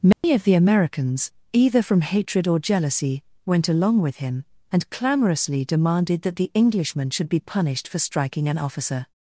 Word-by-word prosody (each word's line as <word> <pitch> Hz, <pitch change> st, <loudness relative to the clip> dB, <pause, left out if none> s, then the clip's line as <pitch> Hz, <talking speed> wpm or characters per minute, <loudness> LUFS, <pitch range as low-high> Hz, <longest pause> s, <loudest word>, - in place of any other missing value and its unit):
Many 215 Hz, -, +5 dB
of 220 Hz, -7 st, +1 dB
the 195 Hz, -2 st, +6 dB
Americans, 160 Hz, -9 st, +2 dB, 0.2 s
either 250 Hz, 0 st, +4 dB
from 195 Hz, -3 st, +2 dB
hatred 185 Hz, +2 st, -1 dB
or 170 Hz, -1 st, +3 dB
jealousy, 145 Hz, -, -1 dB, 0.2 s
went 175 Hz, -2 st, +1 dB
along 195 Hz, +7 st, +3 dB
with 145 Hz, -6 st, -2 dB
him, 130 Hz, -1 st, -6 dB, 0.3 s
and 180 Hz, -2 st, 0 dB
clamorously 195 Hz, -, 0 dB
demanded 165 Hz, +4 st, 0 dB
that 185 Hz, -2 st, -4 dB
the 185 Hz, 0 st, -1 dB
Englishman 170 Hz, -, +1 dB
should 155 Hz, +3 st, -2 dB
be 170 Hz, -, +1 dB
punished 155 Hz, -6 st, -3 dB
for 175 Hz, -, -6 dB
striking 150 Hz, 0 st, -2 dB
an 150 Hz, -, -1 dB
officer. 135 Hz, -3 st, -5 dB
170 Hz, 170 wpm, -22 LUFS, 145-195 Hz, 0.3 s, the